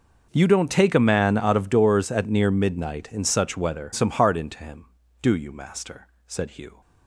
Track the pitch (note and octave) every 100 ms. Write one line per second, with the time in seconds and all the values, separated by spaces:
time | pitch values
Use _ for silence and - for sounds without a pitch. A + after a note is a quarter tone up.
0 | _ _ _ D3 F3+ G3 D3+ - G3 D3
1 | A2+ G#2+ G2+ G#2 G#2+ G#2 G2 A#2 G#2+ G2+
2 | F#2+ A#2 G2+ G#2 G#2 G2 G2+ F2 D#2 D2+
3 | - G#2+ F#2 - F2+ - E2+ D2+ D2 -
4 | A2+ - A2 E2+ D2+ - D#2 C#2+ - _
5 | _ _ B2+ F#2 C#2+ D2 C#2 - - -
6 | _ _ _ - B2 - C#2+ _ _ _